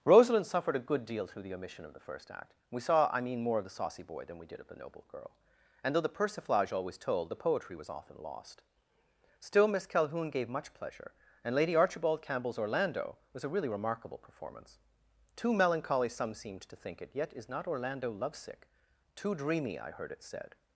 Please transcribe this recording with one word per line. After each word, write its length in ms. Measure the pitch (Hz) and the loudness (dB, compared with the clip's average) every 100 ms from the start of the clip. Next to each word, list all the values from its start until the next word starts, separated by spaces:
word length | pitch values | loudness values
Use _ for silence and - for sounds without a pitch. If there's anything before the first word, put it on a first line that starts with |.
Rosalind 440 | - 202 247 226 - | 12 10 10 4 2
suffered 280 | 180 165 | 0 0
a 120 | 135 117 | -2 0
good 180 | 143 | -2
deal 220 | 110 110 92 | 0 -4 -4
through 160 | 110 | -6
the 100 | 95 | -8
omission 320 | 92 92 - | -8 -8 -10
of 80 | 80 | -14
the 60 | 69 | -14
first 320 | - 69 - | -12 -12 -10
act; 240 | - - _ _ | -14 -14 _ _
we 100 | 120 | -6
saw, 260 | - 160 147 | 4 6 6
I 100 | 123 | 2
mean, 220 | 123 123 | -2 -2
more 160 | 117 113 | 0 0
of 40 | |
the 60 | 95 | -2
saucy 320 | - 90 - | -6 -6 -6
boy 240 | 80 76 | -10 -10
than 140 | 69 85 | -10 -12
we 80 | 82 | -12
did 120 | - | -14
of 80 | - | -14
the 80 | |
noble 300 | - 65 - _ | -14 -14 -16 _
girl; 300 | - - _ _ _ _ _ | -14 -14 _ _ _ _ _
and 120 | 131 | 0
though 60 | 156 | 0
the 160 | 156 - | 0 -2
persiflage 560 | 202 - - 113 95 | -4 -4 2 2 2
always 240 | 98 92 - | 0 -4 -6
told, 320 | - 98 85 | -2 0 -2
the 60 | |
poetry 400 | 107 170 147 - | -2 0 0 -2
was 120 | 82 76 | -12 -8
often 300 | 73 - - | -10 -12 -14
lost; 460 | 76 60 - - _ _ _ _ _ _ _ _ | -12 -12 -14 -20 _ _ _ _ _ _ _ _
still 280 | - 202 214 | 2 6 6
Miss 180 | 196 | 4
Calhoun 460 | - 180 151 165 160 | 0 2 2 0 -2
gave 180 | 139 117 | -2 -2
much 240 | 131 - | -4 -8
pleasure; 380 | - - - - _ - _ | -10 -12 -10 -18 _ -20 _
and 100 | 117 | 0
Lady 220 | 131 160 | 2 4
Archibald 480 | 160 180 - 160 156 | 6 4 4 0 0
Campbell's 340 | - 131 123 117 | 0 -2 -2 -2
Orlando 600 | 107 135 190 - - - _ | 0 2 0 -2 -6 -10 _
was 120 | 131 | -8
a 60 | 139 | -4
really 200 | 185 139 | -2 -2
remarkable 480 | 104 110 113 - - | -2 -2 -4 -6 -14
performance. 600 | - - - - - - _ _ _ _ _ | -16 -14 -12 -12 -18 -20 _ _ _ _ _
Too 180 | - 233 | -4 0
melancholy 560 | 214 180 165 - 135 120 | 4 4 4 0 0 0
some 240 | - 120 | -2 -4
seemed 300 | 110 107 95 | -4 -10 -10
to 120 | - | -12
think 240 | - 101 85 | -12 -10 -10
it. 120 | 90 | -8
Yet 180 | 131 160 | -6 -6
is 120 | 127 110 | -8 -8
not 200 | 135 180 | -8 -4
Orlando 420 | 139 127 135 123 | -4 -4 -4 -6
lovesick? 580 | 101 135 - - - - _ _ _ _ | -4 -6 -6 -14 -16 -20 _ _ _ _
Too 200 | - 202 | -6 -4
dreamy, 420 | 170 143 165 131 73 | -2 0 0 -2 -6
I 140 | 58 | -8
heard 200 | - 78 | -10 -10
it 120 | - | -10
said. 320 | - - - - _ | -12 -12 -12 -18 _